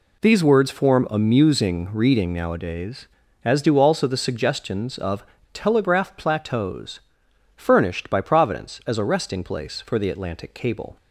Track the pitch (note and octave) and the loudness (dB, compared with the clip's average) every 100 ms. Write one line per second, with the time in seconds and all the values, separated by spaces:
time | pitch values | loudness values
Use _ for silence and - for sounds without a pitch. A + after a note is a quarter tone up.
0 | _ _ G#3+ A3 D#3 C3+ C3+ - C#3 B2+ | _ _ 4 4 6 6 4 0 2 2
1 | - G#2+ G#2+ B2 D#3 C3+ G2+ F2 F2+ G#2+ | 2 0 2 4 4 4 0 -2 -4 0
2 | B2 A#2+ F2 F2 E2+ E2 E2+ E2+ F#2 C3 | 2 2 0 -4 -6 -6 -8 -8 -10 -12
3 | - _ _ _ A#2 C#3+ D3+ C#3+ C#3+ D#3+ | -20 _ _ _ -2 2 4 4 4 4
4 | C3 B2+ - A#2+ B2+ C#3+ - G2 B2 - | -2 -2 -4 -2 -2 -2 -8 -6 -6 -6
5 | G2 G2+ - _ _ - G#3 A3+ F#3 F3+ | -6 -6 -8 _ _ -6 -2 0 2 0
6 | F#3+ - D#3+ D#3 - B2 F#2+ A#1+ A1 - | -2 -6 -4 -4 -4 -4 -4 -8 -14 -18
7 | _ _ _ _ _ _ - B3 G2 - | _ _ _ _ _ _ 2 2 2 -4
8 | - G2 - D#3+ C#3 C#2+ - - - A2+ | -4 -4 0 2 2 -2 -10 -12 -6 -4
9 | G#2+ F#3 - F#2 E2+ F2 D2+ - - A#2 | -2 -4 -4 -8 -6 -8 -8 -14 -6 -4
10 | G2 D#2+ F#2 E2+ - - A#2+ G#2+ - - | -4 -6 -8 -10 -14 -8 -6 -6 -12 -16
11 | _ | _